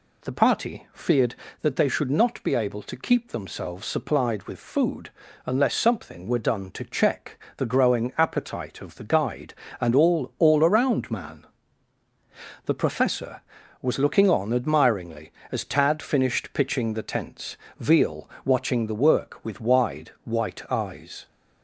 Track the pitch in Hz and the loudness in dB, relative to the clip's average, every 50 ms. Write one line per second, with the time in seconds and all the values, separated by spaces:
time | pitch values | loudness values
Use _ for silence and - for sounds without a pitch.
0 | _ _ _ _ _ - 131 - 220 254 214 - - 87 82 - - _ _ - | _ _ _ _ _ -10 0 2 2 2 2 0 -4 -10 -10 -10 -16 _ _ -8
1 | - - 160 139 123 120 - - - - - _ - 151 143 - 151 139 - - | 0 2 4 4 4 2 0 -10 -18 -20 -16 _ -2 -2 0 2 0 0 0 -2
2 | 147 127 139 165 233 233 - - _ 170 139 120 110 101 101 104 - - - 127 | 0 0 2 2 2 0 0 -4 _ -2 0 0 0 -2 -6 -8 -10 -10 -12 -12
3 | - - 247 233 - - - 113 98 92 - - 95 87 90 92 101 - - 131 | 0 2 2 0 2 -4 -6 -6 -6 -6 -8 -6 -6 -6 -6 -8 -10 -6 -6 -6
4 | - - 151 143 127 120 113 101 - - 95 - - - - 285 269 139 80 - | -2 0 0 2 2 0 -2 -4 -6 -8 -10 -10 -12 -4 0 0 0 0 -2 -6
5 | 85 - _ _ - - - - _ - 127 135 143 127 - - - 233 240 - | -12 -16 _ _ -20 -20 -20 -10 _ -4 0 2 0 0 0 0 0 0 0 0
6 | - - 92 87 90 101 123 113 107 139 113 98 98 92 _ - 127 - - - | -8 -16 -14 -10 -4 -2 -2 0 0 -2 -2 -2 -6 -10 _ -12 -12 -8 -2 0
7 | - 202 - - _ - - _ - - _ - 131 113 117 135 131 123 123 117 | 0 0 0 -2 _ -20 -20 _ -20 -20 _ -6 -4 0 2 4 4 4 4 2
8 | 113 127 - - 160 160 - 151 - - - 87 78 - _ - 101 85 - - | 0 -2 0 0 0 0 0 -6 -6 -4 -8 -8 -8 -10 _ -14 -16 -14 -14 -14
9 | 110 107 - 156 147 120 64 67 - - - - - - - - 123 120 117 135 | -4 0 0 0 0 0 -6 -8 -14 -18 -18 -20 -18 -18 -6 -2 0 2 4 4
10 | 160 175 175 160 127 - _ _ 170 156 156 151 156 170 196 226 262 269 220 143 | 4 4 2 0 -2 -6 _ _ 4 4 6 6 4 4 4 2 2 2 0 -2
11 | 107 - 113 98 80 - 82 76 - _ _ _ _ _ _ _ _ _ _ _ | -2 -4 -6 -6 -6 -12 -14 -16 -20 _ _ _ _ _ _ _ _ _ _ _
12 | _ _ _ _ _ _ _ - - - - - _ - 139 - - 139 - - | _ _ _ _ _ _ _ -20 -20 -20 -20 -10 _ -4 0 0 0 -2 2 0
13 | 254 - - - - - - - _ _ - - - - _ _ - 127 120 - | 0 0 0 -6 -8 -12 -12 -16 _ _ -20 -20 -20 -20 _ _ -4 -2 0 2
14 | 139 143 - - 202 196 156 98 98 107 117 123 123 143 156 151 139 123 110 95 | 0 2 4 4 6 6 4 2 2 0 -2 -2 0 2 2 4 4 4 2 0
15 | 87 87 80 76 78 - _ - - - - 120 - _ - 143 139 143 156 151 | -6 -10 -12 -14 -16 -18 _ -20 -12 -8 -8 -8 -6 _ 0 2 2 2 0 -2
16 | - - - 135 131 127 - - - - _ - 127 - - 131 113 113 107 110 | -2 0 2 2 2 2 0 -4 -8 -4 _ -2 -2 0 0 -2 -2 -2 -2 -4
17 | 104 - - 117 85 69 - - - - - _ - - - _ 120 120 165 160 | -6 -4 -4 -4 -6 -6 -12 -14 -14 -14 -14 _ -20 -20 -14 _ 2 4 4 4
18 | 120 82 78 76 - _ - - - 131 131 127 - - 131 120 113 107 107 104 | 4 2 0 -8 -12 _ -20 -8 0 0 0 0 2 -2 0 0 0 -2 -2 2
19 | 131 156 147 101 - _ - - _ 117 101 - 107 117 127 131 120 90 69 76 | 4 4 4 2 0 _ -20 -10 _ -8 -8 -4 2 2 4 4 4 0 -4 -10
20 | 78 - - _ _ 113 110 113 110 95 - - - - 131 117 104 95 80 80 | -14 -16 -20 _ _ -4 -2 -2 -2 -2 -6 -10 -6 -4 -2 -2 -2 -4 -8 -12
21 | - - - - - _ _ _ _ _ _ _ | -16 -16 -18 -18 -18 _ _ _ _ _ _ _